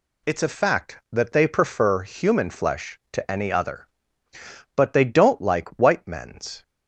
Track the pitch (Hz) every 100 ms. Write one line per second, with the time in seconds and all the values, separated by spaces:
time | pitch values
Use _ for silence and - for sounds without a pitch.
0 | _ _ - 156 156 - 202 110 - -
1 | _ 110 117 151 156 - 175 - 107 95
2 | 95 - 180 220 92 - 82 69 - -
3 | _ - - 98 101 90 82 - _ _
4 | _ _ _ - - - _ - 135 143
5 | 127 151 220 - 98 87 - - 127 175
6 | - 78 60 - - - _ _